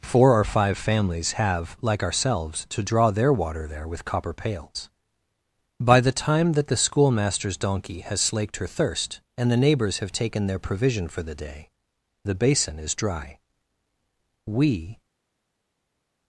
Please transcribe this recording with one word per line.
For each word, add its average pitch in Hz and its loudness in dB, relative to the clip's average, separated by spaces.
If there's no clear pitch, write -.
Four 127 6
or 107 4
five 101 2
families 95 0
have, 90 -2
like 107 0
ourselves, 87 -2
to - -4
draw 113 4
their 113 2
water 80 -2
there 76 -10
with 82 -10
copper 87 -4
pails. - -8
By 120 6
the 127 2
time 160 2
that 147 2
the 123 0
schoolmaster's 107 2
donkey 98 -4
has 98 -6
slaked - -2
her 92 -6
thirst - -4
and 120 2
the 120 4
neighbors 123 2
have 98 -6
taken 107 -2
their 95 -2
provision 104 -2
for 85 -8
the 78 -10
day, 73 -14
the 101 -2
basin 120 0
is 78 -6
dry. 80 -6
We 110 0